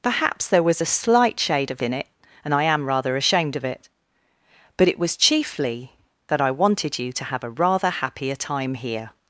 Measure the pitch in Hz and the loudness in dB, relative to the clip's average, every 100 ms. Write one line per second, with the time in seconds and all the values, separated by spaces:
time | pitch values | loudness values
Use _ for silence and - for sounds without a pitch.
0 | 247 233 311 - - 185 170 165 165 - | -2 0 -2 -2 2 4 4 2 0 -2
1 | - 240 240 - - 143 135 127 120 131 | 2 4 4 0 -2 -2 -2 -2 -2 -4
2 | - _ _ - 151 143 156 151 135 135 | -8 _ _ -12 0 2 2 2 0 -2
3 | 127 131 - 185 156 135 131 - - _ | 0 0 2 2 0 -4 -6 -8 -14 _
4 | _ _ _ _ _ _ _ - 180 - | _ _ _ _ _ _ _ 2 2 4
5 | 170 - - 311 294 - 135 117 127 _ | -4 0 2 2 -2 -4 -4 -4 -12 _
6 | _ _ - 147 135 135 202 208 151 - | _ _ -2 2 2 4 2 2 -2 -4
7 | 123 123 117 131 120 117 175 190 180 - | -6 -6 -6 -6 -6 0 2 2 0 -2
8 | 131 - 135 135 - 139 131 131 123 113 | -6 -4 -6 -6 -4 -4 -4 -4 -6 -6
9 | 110 _ | -8 _